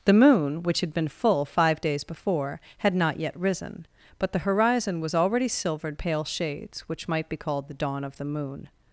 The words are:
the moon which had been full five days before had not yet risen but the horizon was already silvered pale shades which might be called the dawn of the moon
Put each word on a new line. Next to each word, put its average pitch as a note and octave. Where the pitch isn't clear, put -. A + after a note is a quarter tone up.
the G3
moon F3
which F3
had D#3+
been D#3+
full D3
five D#3+
days D3
before D#3
had G3
not E3
yet D#3
risen F3
but -
the F#3
horizon G3+
was D#3+
already G3+
silvered D#3
pale D#3
shades -
which -
might D#3+
be D#3+
called C#3+
the D3
dawn C#3
of C#3
the C#3+
moon C#3+